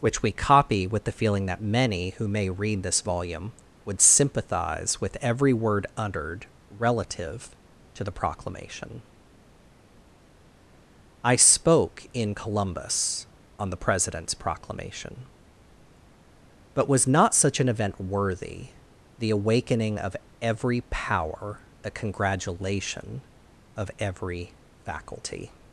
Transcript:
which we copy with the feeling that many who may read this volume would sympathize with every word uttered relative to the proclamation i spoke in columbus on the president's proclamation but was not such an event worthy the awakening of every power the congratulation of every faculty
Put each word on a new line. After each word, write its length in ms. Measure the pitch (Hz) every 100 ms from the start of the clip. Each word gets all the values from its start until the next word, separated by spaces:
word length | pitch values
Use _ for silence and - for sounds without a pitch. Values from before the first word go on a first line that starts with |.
which 220 | 113 -
we 80 | 110
copy 540 | - - 143 139 104
with 200 | 92 107
the 60 | -
feeling 340 | - 110 101
that 160 | 95 87
many 480 | 104 117 127 92 92 -
who 100 | 110
may 220 | 104 95
read 340 | 90 107 104
this 180 | 92 -
volume 520 | - 87 87 82 98 - - -
would 160 | - 98
sympathize 1000 | - - 143 131 - 90 82 78 87 -
with 180 | 101 -
every 320 | 127 120 139
word 340 | 117 113 101 -
uttered 520 | - 107 87 73 90 - - -
relative 800 | 104 117 117 - - 82 107 - - - - -
to 100 | -
the 80 | 101
proclamation 920 | - 82 - - 92 - - - 117 - - - - - - - - - - - - - - - - - - - - - -
i 100 | 120
spoke 720 | 123 - - 165 160 92 - -
in 240 | 123 107
columbus 920 | 101 110 104 98 - - - - - - - - -
on 120 | 101
the 80 | 92
president's 560 | - 95 - 82 87 -
proclamation 920 | - 78 - - 92 - - - 127 - - - - - - - - - - - - - -
but 160 | - 139
was 180 | 135 127
not 260 | 147 214
such 280 | - 147 -
an 80 | 127
event 320 | 110 101 -
worthy 680 | 95 98 98 90 - 87 123 - - - - -
the 120 | 113
awakening 680 | 104 104 117 - 117 110 104
of 160 | 98 - - -
every 400 | 117 113 127 120
power 800 | - - - 101 80 - 104 104 - -
the 60 | 107
congratulation 1300 | - 107 - 98 95 98 87 95 98 - - - 123 - - - - - -
of 160 | 98 -
every 540 | 101 92 92 87 87 - - -
faculty 680 | - 76 - - - 50 - - -